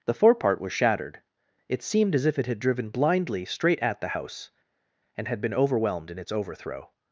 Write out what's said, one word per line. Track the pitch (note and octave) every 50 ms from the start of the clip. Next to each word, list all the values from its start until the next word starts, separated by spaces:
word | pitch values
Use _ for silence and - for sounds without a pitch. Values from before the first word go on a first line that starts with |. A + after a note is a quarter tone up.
| _
The | - A#2+
forepart | - G#3 A3+ A#3+ A#3 - G2+ F#2+ -
was | F#2 F#2 -
shattered. | - B2+ A2+ G#2+ - D2 D2 - - _ _ _ _ _ _ _ _ _ _
It | B2 B2 -
seemed | - - G#3+ G#3+ G3+ E3
as | C3 C3
if | D#3 D3 -
it | A#2+
had | A#2+ A#2
driven | G#2 A#2+ C3 B2 B2 A2+ G#2+
blindly | G#2 A#2+ C#3 D#3 F3+ F#3 F3+ C#3 A2 F#2 F2+
straight | - - - - E3+ F3 -
at | A#2 A#2 G#2+ _
the | F#2 E2+ -
house, | E2 C2 - - - - - _ _ _ _ _ _ _ _ _ _ _ _ _
and | - A2
had | A2 A#2+ G#2
been | G#2 A2 G#2
overwhelmed | A2+ C#3 C#3 C3+ A2+ A2 G#2 F#2 E2+ D#2+ E2
in | F2 F#2
its | F2 -
overthrow. | G#2+ G#2+ G2+ F#2 D#2 - - D2+ C2 C2+ C#2 - _ _ _ _